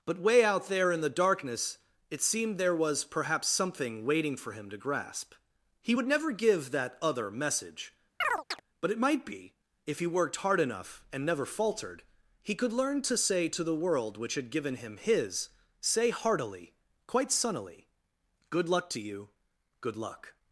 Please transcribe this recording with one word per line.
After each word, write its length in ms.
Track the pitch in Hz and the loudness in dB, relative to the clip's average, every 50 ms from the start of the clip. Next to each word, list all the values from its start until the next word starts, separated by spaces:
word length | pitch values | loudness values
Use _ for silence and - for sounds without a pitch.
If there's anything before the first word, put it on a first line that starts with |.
| _ | _
But 140 | - 170 180 | -4 -4 0
'way 240 | 175 214 233 247 226 | 2 8 8 8 8
out 240 | 214 196 185 190 | 8 4 2 0
there 240 | - 196 190 185 180 | 0 0 2 4 4
in 100 | 175 165 | 2 2
the 80 | 156 147 | 0 0
darkness 680 | 120 170 180 190 190 185 147 131 117 110 - - - _ _ _ _ _ _ _ | 2 4 4 4 4 2 0 -6 -4 -4 -4 -6 -6 _ _ _ _ _ _ _
it 120 | 165 147 | -4 -2
seemed 360 | - - - 220 226 220 208 | 0 0 2 0 0 -2 0
there 180 | 175 185 180 175 | 0 2 2 4
was 300 | 160 160 151 147 139 - | 4 2 2 2 0 -2
perhaps 420 | - - 160 139 143 160 151 - | -2 -2 -2 0 0 0 0 2
something 580 | - - - 190 185 175 - 139 120 113 110 110 | 0 2 2 0 -2 -2 -4 -4 -4 -4 -4 0
waiting 300 | 127 151 160 156 151 135 | 2 2 2 2 0 -4
for 160 | 123 - 120 | -4 -8 -10
him 180 | 101 110 104 101 | -10 -10 -10 -12
to 80 | 104 | -12
grasp. 560 | 101 - 135 143 123 95 - - - - _ - _ _ _ _ _ _ _ _ _ | -8 -4 -2 -2 -2 -4 -6 -10 -12 -12 _ -18 _ _ _ _ _ _ _ _ _
He 140 | _ - | _ 2
would 140 | 240 254 240 | 2 2 4
never 240 | 254 294 302 311 320 | 2 2 2 2 -2
give 400 | 233 175 226 220 202 170 135 127 | -2 4 4 4 4 4 0 -2
that 260 | 123 143 127 123 - - | -2 -2 -2 -2 -4 -2
other 280 | 160 160 139 123 107 98 | -2 0 0 0 -4 -4
message, 640 | 101 120 147 147 - - 98 85 80 - - - _ _ _ _ _ _ 659 605 480 320 285 _ 349 - _ _ _ _ | -4 -2 -2 -2 -2 -2 -4 -8 -12 -14 -14 -14 _ _ _ _ _ _ -4 -2 -2 -2 -4 _ -12 -12 _ _ _ _
but 100 | - 175 | -2 -2
it 80 | 214 226 | 0 2
might 280 | 247 277 311 269 - | 2 2 2 2 -2
be, 280 | - 101 95 92 95 _ _ _ _ _ _ _ | -8 -12 -12 -14 -18 _ _ _ _ _ _ _
if 140 | 151 147 - | -8 -4 -2
he 80 | 170 | -2
worked 300 | 175 165 180 170 143 - | 0 2 2 2 0 -2
hard 240 | - - 196 196 175 | -2 2 2 4 4
enough, 440 | 156 127 110 92 92 - - - - - | 4 2 0 -6 -10 -14 -16 -18 -16 -10
and 160 | - 135 139 | -6 -4 -2
never 180 | 160 170 143 127 | 0 0 0 -2
faltered, 600 | - - - 214 220 202 - - 92 87 - - _ _ _ _ _ _ _ | -4 -2 0 0 0 0 -2 -8 -10 -12 -14 -20 _ _ _ _ _ _ _
he 140 | _ - 139 | _ -6 -2
could 180 | - 247 240 | 0 0 0
learn 300 | 220 247 262 277 285 285 | 0 0 0 0 -2 -2
to 140 | 269 - 254 | 0 0 0
say 320 | 214 - - 196 180 170 156 | 0 2 2 2 2 2 0
to 160 | - - 165 | -2 -2 -2
the 100 | 165 160 | 0 0
world 420 | 156 170 185 160 131 113 107 98 | 0 2 2 2 2 0 -2 -4
which 180 | 104 117 113 - | -6 -6 -4 -4
had 160 | 147 127 117 | -4 -6 -4
given 260 | 127 156 143 143 127 | -6 -4 -2 -2 -6
him 200 | 113 117 110 107 | -6 -8 -12 -12
his, 520 | 101 - 214 226 175 120 95 - - - - _ _ _ _ _ _ | -6 0 2 2 2 2 -2 -4 -8 -8 -8 _ _ _ _ _ _
say 300 | - - - 220 233 240 | -4 0 0 2 2 2
heartily, 640 | 196 - - 226 214 160 127 107 95 90 85 - _ _ _ _ _ _ _ - | 0 0 2 2 2 2 0 -4 -8 -12 -14 -18 _ _ _ _ _ _ _ 0
quite 220 | - 247 277 - | 0 0 2 2
sunnily: 560 | - - - 233 185 123 98 90 85 - _ _ _ _ _ _ _ _ _ _ _ _ _ _ | 0 0 2 0 -2 -4 -6 -8 -12 -18 _ _ _ _ _ _ _ _ _ _ _ _ _ _
"Good 200 | - 175 175 165 | 0 0 2 4
luck 200 | 180 175 175 - | 2 0 0 -2
to 100 | - 123 | -8 -8
you. 300 | 104 104 101 101 104 - _ _ _ _ _ _ _ _ _ _ | -6 -8 -8 -10 -12 -14 _ _ _ _ _ _ _ _ _ _
Good 160 | - 120 107 | -6 -6 -4
luck." 380 | 110 110 95 - - - - - _ _ _ | -4 -8 -8 -10 -12 -18 -20 -20 _ _ _